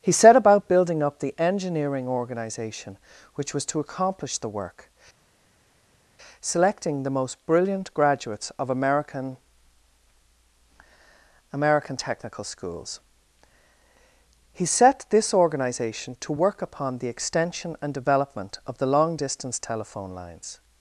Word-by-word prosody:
He 185 - +1
set 225 +6 +11
about 205 -5 +7
building 175 -4 +3
up 145 0 -2
the 140 +3 -6
engineering 165 -7 -1
organization 115 -4 -7 0.4
which 145 -1 -6
was 145 -1 -3
to 155 - -2
accomplish 185 -1 -3
the 115 - -7
work, 100 -4 -11 1.5
selecting 170 -5 0
the 135 - -4
most 130 -1 -4
brilliant 190 +3 +1
graduates 140 -8 0
of 135 -1 -4
American 135 0 -2 2.1
American 150 -1 +1
technical - - -7
schools. - - -10 1.5
He 180 - -4
set 255 - +6
this 215 0 +3
organization 125 - 0
to 155 - -5
work 190 +7 0
upon 135 -8 -6
the 125 - -6
extension 165 +5 -3
and 145 0 -6
development 140 -7 -1
of 130 -3 -11
the 135 - -1
long 155 +5 +3
distance 135 -4 -5
telephone 105 -4 -8
lines. 85 -3 -14
145 Hz, 120 wpm, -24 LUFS, 125-170 Hz, 2.1 s, set